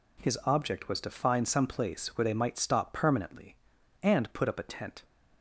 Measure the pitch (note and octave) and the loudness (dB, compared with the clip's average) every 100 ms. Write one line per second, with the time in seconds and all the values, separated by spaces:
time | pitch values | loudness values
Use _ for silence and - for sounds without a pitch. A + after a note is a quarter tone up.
0 | _ - C#3 A#2 - D3 - G2 - G2 | _ -4 -2 0 2 2 2 -6 -4 -6
1 | - - B2+ B2 A2+ C#3+ C3 - G#2+ - | -6 -2 2 2 2 0 0 0 -4 -4
2 | - - A2+ A2 A#2+ - - A#2+ F#2 - | -8 -2 0 2 -2 -2 2 2 2 0
3 | D#3+ C3 E2 - - - _ _ _ _ | 2 2 0 -12 -18 -20 _ _ _ _
4 | G3 F#3 A2 - B2 - - - G2 - | 2 4 2 0 0 0 -8 -10 -12 -12
5 | _ _ _ _ | _ _ _ _